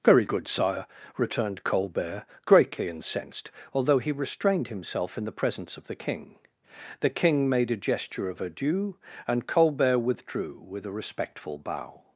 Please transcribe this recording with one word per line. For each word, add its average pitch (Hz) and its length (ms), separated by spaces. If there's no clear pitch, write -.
"Very 135 220
good, 95 240
sire," 95 400
returned 110 480
Colbert, 95 600
greatly 127 440
incensed, - 600
although 135 260
he 147 140
restrained 143 560
himself 92 500
in 107 60
the 107 80
presence 104 440
of - 120
the 98 80
king. - 440
The 143 80
king 143 400
made 123 220
a 113 60
gesture 104 520
of 87 100
adieu, 151 600
and 123 200
Colbert 139 520
withdrew 107 640
with 95 220
a 101 60
respectful - 680
bow. 73 460